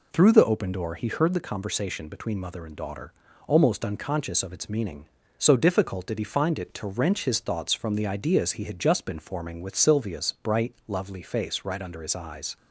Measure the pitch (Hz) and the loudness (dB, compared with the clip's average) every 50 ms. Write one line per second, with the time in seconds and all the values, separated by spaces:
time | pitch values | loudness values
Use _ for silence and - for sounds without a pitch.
0 | _ _ - - 180 220 226 220 - 113 110 - 101 92 90 92 87 82 85 - | _ _ 4 6 8 10 10 8 8 6 2 0 0 -2 -2 -2 -2 -4 -4 -4
1 | - 113 - - 156 175 180 175 - - 107 95 95 101 - - 104 95 - - | -4 -4 0 2 2 2 2 -2 -2 -2 -6 -4 -4 -4 -4 -2 -4 -4 -4 -6
2 | 78 78 87 - - 117 107 95 90 90 85 90 82 78 78 80 80 73 76 - | -8 -10 -10 -8 -4 -4 -4 -4 -4 -6 -8 -10 -10 -10 -8 -8 -8 -8 -6 -10
3 | 65 - _ _ _ _ - - - - 139 170 165 123 104 - - 104 104 - | -12 -14 _ _ _ _ -20 -20 -2 4 6 6 6 6 4 0 -2 -4 -4 -4
4 | - - 147 151 - - 87 - - 87 92 - - - 107 110 113 92 76 71 | -2 -2 -2 -2 -2 -2 -4 -4 -4 -4 -8 -10 -8 -4 -2 -2 -2 -2 -6 -10
5 | 71 _ _ _ _ _ _ _ - - 139 120 127 175 - - 175 - - 92 | -16 _ _ _ _ _ _ _ 4 4 6 6 6 4 4 4 2 2 -2 -6
6 | 92 - 113 101 107 - - 143 147 170 156 107 90 - _ - - 101 98 110 | -4 -4 -4 -4 -4 -2 0 0 2 2 0 -2 -4 -8 _ -8 -8 -4 -2 0
7 | 127 175 202 - - 135 113 - _ - 90 82 82 - - - - 110 104 107 | 2 2 0 0 0 -2 -2 -2 _ -4 -4 -4 -2 -4 -4 -4 -2 -2 -2 0
8 | 107 101 98 101 98 151 185 147 90 - - - 90 90 90 90 - 151 180 - | -2 -2 -4 -2 0 2 2 2 2 0 -4 -6 -8 -8 -8 -2 2 2 2 2
9 | - - 87 80 - - 95 87 82 85 85 85 87 98 - - - 151 151 143 | -2 -6 -8 -8 -8 -6 -6 -6 -6 -6 -8 -8 -8 -6 0 2 4 4 4 4
10 | 113 101 85 73 - - - _ _ 110 107 113 113 117 _ - _ - 101 95 | 2 -2 -6 -4 -4 -6 -6 _ _ 0 2 2 2 0 _ -14 _ -4 -4 -4
11 | 95 98 95 95 87 - - 117 95 90 - - - 98 92 95 95 87 85 82 | -4 -6 -10 -10 -8 -4 -2 -2 -2 -2 -4 -6 -4 -6 -6 -6 -6 -8 -8 -8
12 | 80 78 - 92 82 80 76 73 76 - - _ _ _ | -6 -6 -6 -6 -6 -10 -10 -10 -10 -10 -12 _ _ _